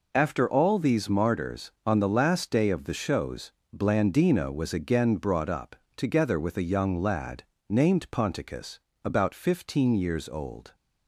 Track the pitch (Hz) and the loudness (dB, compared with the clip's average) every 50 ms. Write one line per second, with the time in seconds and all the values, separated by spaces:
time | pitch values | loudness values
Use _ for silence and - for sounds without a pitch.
0 | _ _ - 127 151 151 - - 127 - - 135 160 190 214 196 156 139 120 107 | _ _ 0 0 0 2 2 0 0 2 4 2 2 2 2 2 2 2 2 2
1 | 98 - 101 101 107 117 113 82 65 62 60 - - - _ _ _ 110 110 107 | 2 0 0 2 2 2 0 0 -4 -8 -8 -10 -14 -18 _ _ _ 2 4 4
2 | 101 98 101 117 139 160 180 170 - _ - 110 110 104 92 78 71 85 82 - | 4 4 2 2 2 2 0 -2 -2 _ 0 2 2 2 0 -2 -4 -8 -8 -6
3 | - - 147 107 73 64 64 60 - - _ _ _ _ - - 101 104 107 107 | -2 -2 -2 -2 -2 -4 -8 -10 -14 -18 _ _ _ _ -6 -2 0 2 2 4
4 | 104 101 82 143 175 185 139 92 69 67 69 73 82 - - 85 73 - 120 120 | 2 2 4 4 4 4 4 2 0 -2 -4 -4 -4 -4 -4 -6 -2 0 0 2
5 | 120 117 110 85 - 101 92 82 78 80 87 67 60 _ - _ _ _ _ - | 2 2 0 0 0 0 0 0 0 -2 -4 -6 -8 _ -20 _ _ _ _ -6
6 | - 117 - 156 160 123 92 78 78 85 - 101 90 85 98 98 98 98 92 85 | -4 0 0 0 2 2 0 -2 -2 -4 -4 -4 -4 -2 0 0 0 0 0 -2
7 | 90 107 98 78 65 62 64 - - _ _ _ _ _ 98 120 147 175 190 170 | -2 -2 -2 -4 -6 -8 -12 -14 -18 _ _ _ _ _ 0 2 4 4 2 0
8 | - _ - - 113 98 - - - - - 62 - - - - _ _ _ _ | -2 _ -4 -2 -2 -2 -2 -6 -10 -10 -12 -12 -12 -14 -18 -18 _ _ _ _
9 | - - - 113 98 90 - - - 180 180 - - - - 147 131 123 117 101 | -8 -2 0 0 0 0 -2 -2 -2 -2 -2 -2 -6 -4 0 2 2 4 2 2
10 | 90 87 82 80 73 - 62 78 71 64 55 57 - - _ _ _ _ _ _ | 0 0 -2 -4 -6 -8 -10 -8 -8 -10 -12 -14 -18 -20 _ _ _ _ _ _
11 | _ | _